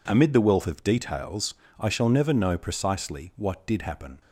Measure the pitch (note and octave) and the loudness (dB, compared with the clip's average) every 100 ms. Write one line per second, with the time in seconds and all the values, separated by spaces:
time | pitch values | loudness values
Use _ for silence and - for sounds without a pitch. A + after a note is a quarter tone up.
0 | - G#2+ D#3 B2+ G#2+ F#2+ F2 D2+ - A#2 | 2 4 6 6 4 4 0 -4 -2 -2
1 | - D2 - G#2 - - _ - G#2+ - | -2 -8 -8 -8 -8 -10 _ -6 -4 0
2 | A#2 C3+ D3 C3+ F#2 F2 - - F#2+ F#2+ | 2 2 2 2 2 0 -4 -4 -2 -2
3 | - D2 E2 - G2+ F2 - G#2+ - D2+ | -6 -12 -14 -6 -6 -6 -4 -4 -4 -10
4 | C2+ C2 _ | -14 -18 _